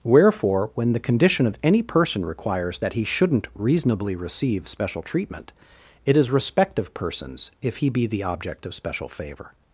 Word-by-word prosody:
Wherefore 115 - +4
when 120 0 0
the 115 - -1
condition 130 +5 +3
of 110 -3 -3
any 200 +10 +4
person 165 - +1
requires 90 +2 -5
that - - -4
he 115 - -2
shouldn't 135 - +1
reasonably 110 - 0
receive 95 +4 -1
special - - -3
treatment, - - -6 0.5
it 140 +1 +4
is 140 -4 +4
respect 190 +8 +4
of - - -7
persons 65 -1 -5
if - - -4
he 140 - 0
be 125 -2 0
the 105 -3 -4
object 90 -1 -7
of - - -8
special - - -6
favor. 70 -3 -14
120 Hz, 175 wpm, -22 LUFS, 95-145 Hz, 0.5 s, Wherefore